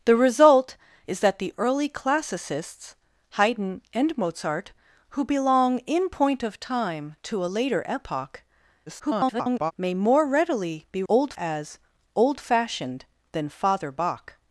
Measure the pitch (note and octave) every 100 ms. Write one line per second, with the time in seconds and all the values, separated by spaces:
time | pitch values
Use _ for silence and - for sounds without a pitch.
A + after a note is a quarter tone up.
0 | - A#3 B3+ A#3 D4+ C4 C4 - _ _
1 | - F#3+ G3+ - F#3 - A#3+ C#4 C#4+ -
2 | C4+ D4+ - F3+ - D3 - - - _
3 | _ _ _ - G#3 A#3 F#3+ F#3 _ A3+
4 | D#4 D4+ F3 - E3+ D3+ - _ _ _
5 | _ - B3 C#4 C4+ C4 B3+ B3+ - D#4+
6 | F#4 - C#4 C4 A3+ - - B3 G3+ D#3
7 | D3 D#3 - G#3 F3+ G3+ C4 F#3+ - B3+
8 | - C3+ C3+ - _ _ _ _ - -
9 | D4 G#3+ C4 G#3+ B3 B3 D#3 - F#3 F#3
10 | G3+ C#4 D4+ C#4 E4+ B3 F3 D#3+ _ F#3+
11 | F#3+ A#3 C#4+ - E3+ D3+ D3+ - _ _
12 | _ - B3+ C#4 - A#3 A3+ - B2+ B2+
13 | - _ _ E3 D3 - G3 G3 D3 C3+
14 | F3 B2+ - - _